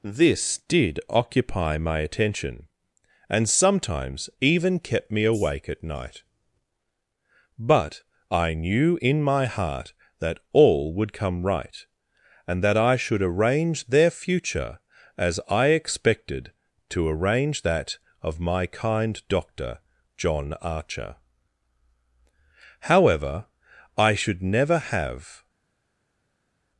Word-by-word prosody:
This 115 +11 +2
did - - +2
occupy 110 -9 0
my 80 0 -2
attention, 75 - -3 0.6
and 110 +2 +1
sometimes 105 - +2
even 175 +6 +3
kept - - -4
me 105 0 +1
awake 105 -11 0
at - - -8
night. 70 -6 -11 1.4
But - - +2 0.3
I 85 -1 +1
knew 115 - +1
in 140 +5 +2
my 140 -1 +2
heart 90 - -5 0.3
that - - -4
all 75 +3 +6
would 105 +1 -2
come 90 -3 -4
right, 95 -9 -4 0.6
and 90 +2 -3
that 105 +1 +4
I 125 +3 +5
should 110 -4 -1
arrange 125 - 0
their 155 +7 +6
future 180 -1 -4 0.4
as 90 +1 0
I 125 +3 +4
expected 115 - 0 0.4
to 85 -3 -1
arrange 110 - 0
that 80 -2 -3 0.2
of 80 +1 -6
my 90 +1 -1
kind 110 +2 -3
doctor, - - -4 0.4
John 75 0 -3
Archer. 80 -3 -8 1.7
However, 70 -3 +3 0.5
I 105 0 +6
should 100 -2 -2
never 135 - +2
have 65 - -6
105 Hz, 105 wpm, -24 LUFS, 80-130 Hz, 1.7 s, all